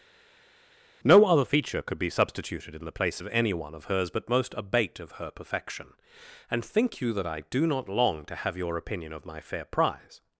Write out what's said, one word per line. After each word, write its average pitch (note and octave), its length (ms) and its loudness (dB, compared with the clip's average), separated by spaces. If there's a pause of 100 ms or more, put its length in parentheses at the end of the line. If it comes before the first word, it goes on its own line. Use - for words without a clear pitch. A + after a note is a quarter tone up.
(1040)
No G3 200 10
other D#3+ 200 6
feature C3+ 380 0
could D#2+ 160 -6
be F2 120 0
substituted - 640 -2
in D#2 100 -10
the D#2+ 80 -8
place F2+ 280 -2
of F2+ 100 -10
any A2+ 260 0
one D#2 200 -6
of D2+ 100 -14
her's F#2 260 0
but - 180 -6
most B2 260 0
abate G#2+ 460 -2
of E2+ 120 -14
her E2 180 -10
perfection: - 640 -10 (560)
And A#2+ 140 -2
think - 360 0
you A#2+ 140 0
that F#2+ 120 -2
I D#2+ 220 -6
do C#3+ 180 0
not C#3 220 -4
long F#2+ 380 0
to - 80 -10
have E2+ 220 -4
your F2 200 -2
opinion E2 360 -8
of D#2 120 -12
my D#2 160 -12
fair E2 240 -8
prize? - 560 -4 (200)